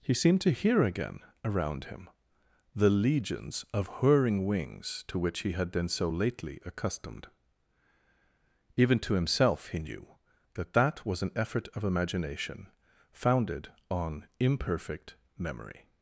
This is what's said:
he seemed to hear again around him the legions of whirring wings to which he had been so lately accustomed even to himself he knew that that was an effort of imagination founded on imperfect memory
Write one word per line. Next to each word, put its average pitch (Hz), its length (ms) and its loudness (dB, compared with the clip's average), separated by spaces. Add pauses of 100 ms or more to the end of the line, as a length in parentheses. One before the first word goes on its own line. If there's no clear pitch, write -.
he 127 120 2
seemed 180 260 4
to 185 100 4
hear 208 300 2
again 87 380 -2 (260)
around 76 400 -2
him - 240 -14 (680)
the 101 140 6
legions 101 800 0
of - 300 -2
whirring 123 460 4
wings 71 600 -4
to 92 100 -4
which 85 220 0
he 98 120 -2
had 87 180 -2
been 87 200 -2
so - 180 -2
lately 85 580 -4
accustomed - 640 -8 (1500)
even 123 240 6
to - 140 0
himself 90 540 2
he 82 120 -4
knew 76 260 -10 (480)
that - 200 -8
that 131 300 2
was 98 200 -2
an 92 100 -2
effort - 360 -4
of - 140 -6
imagination 90 840 -2 (440)
founded 104 580 0 (200)
on 80 380 -4 (100)
imperfect 101 760 -2 (200)
memory 62 520 -8 (140)